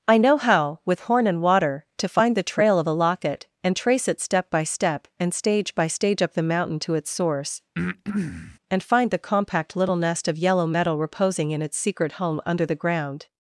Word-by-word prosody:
I 220 0 +8
know 265 +6 +6
how, 170 - +3
with 180 +1 -1
horn 240 0 +2
and 175 -4 0
water, 160 -6 +3
to 195 - -1
find 230 +5 +3
the 190 -4 -1
trail 210 -4 +4
of 165 - -2
a - - +1
locket 165 -2 -1 0.2
and 185 0 +1
trace 250 +3 +1
it - - -1
step 185 -1 0
by 160 -2 +1
step 160 -1 -2
and 175 0 -1
stage 210 0 0
by 165 - +2
stage 200 +4 0
up 175 - -2
the 170 - -1
mountain 165 -1 -1
to 165 +1 -2
its 155 -1 -3
source, 155 -5 -2 1.1
and 190 0 +1
find 240 +4 +2
the 180 - 0
compact 195 -5 -2
little 185 0 +1
nest 170 0 -1
of 160 - -1
yellow 180 0 +2
metal 165 0 0
reposing 160 0 -1
in 155 0 -3
its 155 0 -4
secret 170 -7 -2
home 165 -4 -3
under 170 0 0
the 160 -1 -3
ground. 155 -3 -3
175 Hz, 210 wpm, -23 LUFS, 160-195 Hz, 1.1 s, I